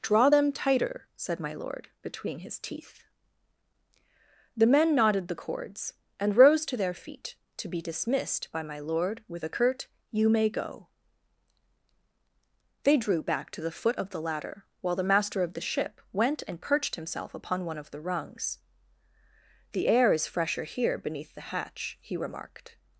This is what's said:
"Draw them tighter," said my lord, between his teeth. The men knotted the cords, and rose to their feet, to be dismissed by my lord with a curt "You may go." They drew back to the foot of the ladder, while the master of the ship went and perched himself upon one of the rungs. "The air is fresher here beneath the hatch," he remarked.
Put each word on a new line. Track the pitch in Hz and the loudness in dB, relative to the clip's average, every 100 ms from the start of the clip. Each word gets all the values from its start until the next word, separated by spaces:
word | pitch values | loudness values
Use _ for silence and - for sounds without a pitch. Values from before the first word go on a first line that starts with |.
"Draw | - 214 262 | 4 4 6
them | 294 285 | 6 4
tighter," | 277 277 262 - - _ - | 0 2 2 2 -4 _ -12
said | - 170 | -6 -4
my | 151 | -6
lord, | 151 - - - _ | -6 -6 -8 -12 _
between | - - - 151 | -12 -8 -8 -8
his | 175 - | -10 -10
teeth. | - - - - _ _ _ _ _ _ _ _ _ _ _ _ _ _ _ | -10 -10 -12 -20 _ _ _ _ _ _ _ _ _ _ _ _ _ _ _
The | - 226 | 2 6
men | 277 320 | 6 4
knotted | 285 220 202 175 | 4 4 2 -2
the | |
cords, | 165 - - - 196 - _ _ - | -8 -6 -6 -8 -10 -12 _ _ -2
and | 208 202 | 2 8
rose | 269 302 - | 8 8 -2
to | 233 | -2
their | 185 | -2
feet, | 180 - - - - _ - | -4 -12 -14 -14 -16 _ -12
to | 170 | -6
be | 165 | -4
dismissed | 165 - 226 262 175 - - | -4 -6 -2 -2 -2 -6 -6
by | 165 | -8
my | 156 147 | -6 -8
lord | 147 165 180 220 - | -2 0 0 -4 -8
with | 170 | -6
a | 160 | -6
curt | - 247 262 - _ _ | 2 2 2 -12 _ _
"You | 214 220 | 2 4
may | 220 220 | 4 2
go." | 214 - - - _ _ _ _ _ _ _ _ _ _ _ _ _ _ _ _ _ _ _ | 0 -6 -10 -16 _ _ _ _ _ _ _ _ _ _ _ _ _ _ _ _ _ _ _
They | 277 294 | 4 4
drew | 220 170 | 2 0
back | 156 147 - | 0 -4 -4
to | - | -6
the | 160 | -8
foot | - 226 247 | -2 -2 0
of | 196 | -6
the | 165 | -6
ladder, | 160 156 - - _ _ | -4 -4 -8 -14 _ _
while | 180 175 | -4 -2
the | |
master | 190 196 202 196 | 4 2 2 -2
of | 170 | -2
the | 170 | -2
ship | - - - _ _ | -4 -2 -4 _ _
went | 196 240 302 - | 0 2 0 -6
and | 170 | -10
perched | - 294 - | -2 0 0
himself | - 160 - - | -8 -8 -8 -8
upon | 160 - 185 175 | -10 -4 -2 -2
one | 156 | -6
of | 147 | -8
the | 147 | -8
rungs. | 165 175 147 - - - _ _ _ _ _ _ _ _ _ _ _ | -4 -4 -6 -10 -10 -10 _ _ _ _ _ _ _ _ _ _ _
"The | 196 - | -2 2
air | 233 240 | 4 4
is | 156 - | 2 0
fresher | - 165 - 156 | -2 -2 -4 -6
here | - 233 - | -2 -2 -2
beneath | - 156 156 | -4 -8 -10
the | - - | -14 -8
hatch," | 185 - - - - | -8 -8 -8 -10 -10
he | - 175 | -8 -6
remarked. | - - - - - _ _ | -6 -8 -12 -16 -20 _ _